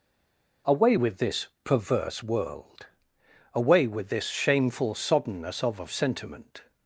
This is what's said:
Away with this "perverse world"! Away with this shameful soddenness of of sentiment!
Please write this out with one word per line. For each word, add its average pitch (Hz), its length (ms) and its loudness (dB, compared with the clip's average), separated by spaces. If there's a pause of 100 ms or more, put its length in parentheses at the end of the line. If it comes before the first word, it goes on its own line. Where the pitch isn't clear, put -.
(680)
Away 196 280 6
with 120 240 0
this - 300 -4 (140)
"perverse 107 640 -2
world"! 90 640 -6 (680)
Away 131 320 4
with 104 220 -6
this 110 180 -2
shameful 131 680 0
soddenness 98 720 -2
of 107 160 -2
of 82 120 -10
sentiment! - 720 -6 (240)